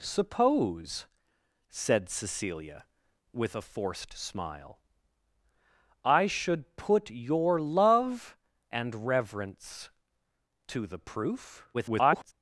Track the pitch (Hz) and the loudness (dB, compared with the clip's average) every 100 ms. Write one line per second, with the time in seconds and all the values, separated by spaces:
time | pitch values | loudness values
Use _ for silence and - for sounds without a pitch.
0 | - - 202 - 254 294 107 85 82 - | -2 -2 -2 4 4 6 2 -2 -8 -12
1 | - _ _ _ _ _ _ - - 110 | -12 _ _ _ _ _ _ -6 2 2
2 | 92 - 101 - 101 80 78 73 - _ | 2 -8 -6 -6 -6 -6 -10 -14 -20 _
3 | _ _ _ - 113 113 - - 98 90 | _ _ _ -4 -4 -4 -8 -6 -6 -6
4 | - - - 101 82 73 - - _ _ | -12 -12 -10 -6 -6 -8 -16 -20 _ _
5 | _ _ _ _ _ _ _ _ _ _ | _ _ _ _ _ _ _ _ _ _
6 | 123 151 196 - - 165 131 - - 208 | 4 4 4 -2 -2 -2 -4 -12 2 2
7 | 208 117 120 160 170 175 151 170 214 233 | 2 -12 -2 2 2 2 2 4 6 6
8 | 254 247 - - _ _ _ 117 120 110 | 2 -8 -12 -20 _ _ _ -4 -4 -4
9 | 113 131 107 104 98 - - - - _ | 2 2 2 -6 -8 -10 -18 -16 -18 _
10 | _ _ _ _ _ _ - 131 101 90 | _ _ _ _ _ _ -8 -6 -6 -8
11 | - 107 120 254 - - - 120 113 110 | -8 -4 -4 -4 -10 -20 -6 -4 0 4
12 | 135 165 - _ | 6 4 -2 _